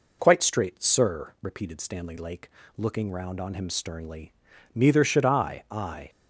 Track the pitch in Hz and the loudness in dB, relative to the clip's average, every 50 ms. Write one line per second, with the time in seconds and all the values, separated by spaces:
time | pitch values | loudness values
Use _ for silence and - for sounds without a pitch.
0 | _ _ _ _ - 175 180 175 - - - 131 101 90 _ _ - - - - | _ _ _ _ 6 6 6 6 4 0 0 0 -2 -2 _ _ 2 4 6 6
1 | 123 101 85 78 - - _ _ - 95 _ - 104 82 82 80 - - 98 90 | 4 2 2 -4 -10 -12 _ _ -10 -10 _ -6 -8 -8 -8 -10 -10 -8 -8 -8
2 | 87 85 82 82 82 82 90 - - _ _ - - - _ - 104 110 - 110 | -8 -8 -10 -10 -8 -10 -10 -12 -14 _ _ -20 -20 -18 _ -4 -4 -4 -2 -4
3 | 107 101 92 90 92 90 92 92 92 95 98 92 95 87 - - - 87 82 82 | -4 -4 -4 -6 -6 -6 -6 -6 -6 -6 -6 -6 -6 -4 -4 -6 -6 -6 -10 -10
4 | 80 78 80 80 80 - _ _ _ _ - - _ _ _ 113 123 147 139 151 | -10 -10 -12 -12 -14 -16 _ _ _ _ -20 -20 _ _ _ 4 4 6 6 6
5 | 143 - - 151 - 127 143 135 104 - 67 71 - _ 101 107 101 85 76 71 | 4 4 2 4 4 4 2 2 0 -4 -8 -14 -14 _ -8 -8 -8 -8 -8 -12
6 | 71 - _ _ _ | -14 -18 _ _ _